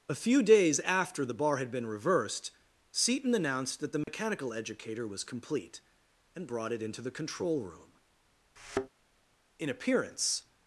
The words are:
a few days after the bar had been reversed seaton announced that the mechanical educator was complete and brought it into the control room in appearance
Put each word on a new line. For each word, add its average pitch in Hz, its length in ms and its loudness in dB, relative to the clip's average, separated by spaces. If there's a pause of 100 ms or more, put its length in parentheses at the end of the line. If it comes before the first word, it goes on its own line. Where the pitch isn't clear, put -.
a 151 60 -2
few 247 280 4
days 180 380 8
after 180 420 0
the 120 100 -2
bar 147 240 2
had 131 140 -4
been 120 140 -4
reversed 110 640 0 (420)
seaton 247 420 2
announced 135 440 0
that 147 140 -4
the 156 60 0
mechanical 151 520 -4
educator 110 560 -6
was 98 160 -8
complete - 560 -6 (560)
and 180 100 -10
brought 113 280 -4
it 110 100 -4
into 110 180 -8
the 123 100 -6
control 160 500 -2
room 90 320 -14 (1700)
in 151 100 -2
appearance - 760 0 (220)